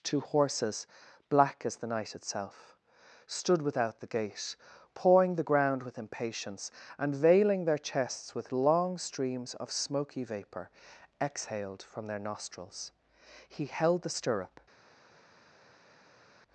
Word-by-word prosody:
Two 145 Hz, -2 st, 0 dB
horses 145 Hz, -6 st, +1 dB, 0.4 s
black 140 Hz, -1 st, +5 dB
as 120 Hz, -, -3 dB
the 120 Hz, -, -8 dB
night 110 Hz, -3 st, -4 dB
itself -, -, -8 dB, 0.5 s
stood 180 Hz, -3 st, +2 dB
without 120 Hz, -6 st, -1 dB
the -, -, -14 dB
gate, 105 Hz, -2 st, -3 dB, 0.4 s
pawing 185 Hz, -1 st, +7 dB
the 160 Hz, -, 0 dB
ground 140 Hz, -3 st, +3 dB
with 125 Hz, -1 st, -12 dB
impatience, 110 Hz, -2 st, -7 dB, 0.3 s
and 145 Hz, +1 st, -1 dB
veiling 185 Hz, +6 st, +6 dB
their 155 Hz, -3 st, +3 dB
chests 135 Hz, -4 st, -3 dB
with 120 Hz, -, -7 dB
long 160 Hz, +8 st, +3 dB
streams 130 Hz, -6 st, -4 dB
of 125 Hz, -, -10 dB
smoky 140 Hz, -2 st, -2 dB
vapour 105 Hz, -5 st, -9 dB, 0.5 s
exhaled 100 Hz, -3 st, -5 dB
from 115 Hz, -, -11 dB
their 105 Hz, -1 st, -5 dB
nostrils. 105 Hz, +1 st, -9 dB, 0.6 s
He 150 Hz, -, -6 dB
held 170 Hz, +5 st, +2 dB
the 165 Hz, -, -5 dB
stirrup -, -, -3 dB
140 Hz, 125 wpm, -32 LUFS, 115-155 Hz, 0.6 s, pawing